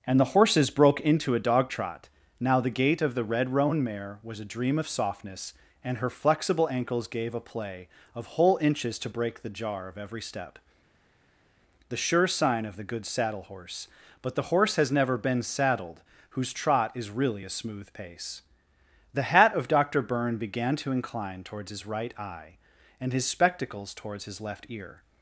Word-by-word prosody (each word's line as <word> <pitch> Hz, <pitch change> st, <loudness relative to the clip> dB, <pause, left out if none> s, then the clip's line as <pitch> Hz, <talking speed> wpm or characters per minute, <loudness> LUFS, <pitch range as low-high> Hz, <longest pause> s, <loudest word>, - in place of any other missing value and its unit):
And 130 Hz, +1 st, +4 dB
the 135 Hz, -1 st, +3 dB
horses 190 Hz, -, +7 dB
broke 145 Hz, 0 st, +6 dB
into 150 Hz, -5 st, +3 dB
a -, -, +2 dB
dog 125 Hz, +3 st, +3 dB
trot. -, -, -7 dB, 0.3 s
Now 130 Hz, +1 st, +4 dB
the 130 Hz, 0 st, -1 dB
gait 140 Hz, +7 st, +2 dB
of 150 Hz, -5 st, +1 dB
the 120 Hz, -1 st, -1 dB
red 120 Hz, +4 st, -1 dB
roan 145 Hz, +2 st, +2 dB
mare 100 Hz, -3 st, -7 dB
was 115 Hz, -2 st, -11 dB
a 110 Hz, -, -10 dB
dream 125 Hz, +8 st, -1 dB
of 160 Hz, -, -3 dB
softness, 100 Hz, -1 st, -4 dB, 0.3 s
and 125 Hz, -2 st, -4 dB
her 125 Hz, +1 st, -1 dB
flexible 155 Hz, +5 st, +2 dB
ankles 125 Hz, -2 st, -3 dB
gave 115 Hz, 0 st, -5 dB
a 120 Hz, -, -4 dB
play 100 Hz, -6 st, -9 dB, 0.3 s
of 115 Hz, -1 st, -9 dB
whole 180 Hz, +4 st, +5 dB
inches 150 Hz, -7 st, 0 dB
to 125 Hz, -, -5 dB
break 115 Hz, 0 st, -4 dB
the 115 Hz, -, -8 dB
jar 100 Hz, -2 st, -7 dB
of 95 Hz, -, -15 dB
every 105 Hz, +2 st, -10 dB
step, -, -, -9 dB, 1.3 s
the -, -, -5 dB
sure 175 Hz, +2 st, +3 dB
sign 120 Hz, -10 st, +2 dB
of 105 Hz, -4 st, -10 dB
the 110 Hz, -, -10 dB
good 110 Hz, 0 st, -7 dB
saddle 110 Hz, -2 st, -2 dB
horse; 90 Hz, -3 st, -10 dB, 0.3 s
but 130 Hz, 0 st, -6 dB
the -, -, -2 dB
horse 210 Hz, +5 st, +4 dB
has 150 Hz, -5 st, +3 dB
never 135 Hz, -3 st, +2 dB
been 125 Hz, -2 st, 0 dB
saddled 120 Hz, -8 st, -1 dB, 0.3 s
whose 130 Hz, -1 st, -3 dB
trot 110 Hz, -, +2 dB
is 120 Hz, -4 st, -7 dB
really 115 Hz, -3 st, -2 dB
a 95 Hz, -, -13 dB
smooth 100 Hz, 0 st, -6 dB
pace. 85 Hz, -5 st, -10 dB, 0.7 s
The -, -, -2 dB
hat -, -, +9 dB
of -, -, -2 dB
Doctor 145 Hz, -1 st, +3 dB
Byrne 120 Hz, -1 st, -2 dB
began 120 Hz, +5 st, -2 dB
to 145 Hz, -3 st, -5 dB
incline 105 Hz, -7 st, -5 dB
towards 100 Hz, 0 st, -11 dB
his 100 Hz, 0 st, -9 dB
right 110 Hz, +2 st, -5 dB
eye 85 Hz, -6 st, -12 dB, 0.4 s
and 130 Hz, 0 st, -4 dB
his 130 Hz, -1 st, +1 dB
spectacles 130 Hz, -, 0 dB
towards 105 Hz, -2 st, -9 dB
his 105 Hz, -1 st, -10 dB
left 105 Hz, -1 st, -9 dB
ear. 100 Hz, -7 st, -12 dB
120 Hz, 190 wpm, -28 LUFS, 105-135 Hz, 1.3 s, hat